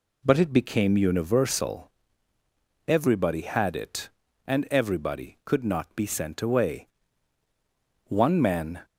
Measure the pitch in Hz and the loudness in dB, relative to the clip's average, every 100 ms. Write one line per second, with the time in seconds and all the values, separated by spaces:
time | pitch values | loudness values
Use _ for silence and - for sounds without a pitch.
0 | _ _ 131 135 170 127 - 120 98 101 | _ _ 2 2 4 2 0 0 2 2
1 | 95 90 82 120 131 - 67 50 - _ | 2 0 0 0 0 -2 -4 -6 -14 _
2 | _ _ _ _ _ _ _ _ - 156 | _ _ _ _ _ _ _ _ 0 2
3 | 139 107 90 80 - 117 98 69 53 - | 4 2 2 -2 -4 -2 0 -2 -8 -12
4 | - _ _ _ - 139 139 139 107 87 | -12 _ _ _ -4 -4 0 0 0 -2
5 | 76 69 65 _ - 147 120 87 - - | -2 -6 -10 _ -4 -2 0 -4 -4 -6
6 | 104 - 78 78 113 123 95 67 - _ | -4 -4 -6 -6 -2 0 0 -4 -14 _
7 | _ _ _ _ _ _ _ _ _ _ | _ _ _ _ _ _ _ _ _ _
8 | _ 98 127 180 113 87 80 85 - | _ 2 4 4 2 0 -4 -10 -14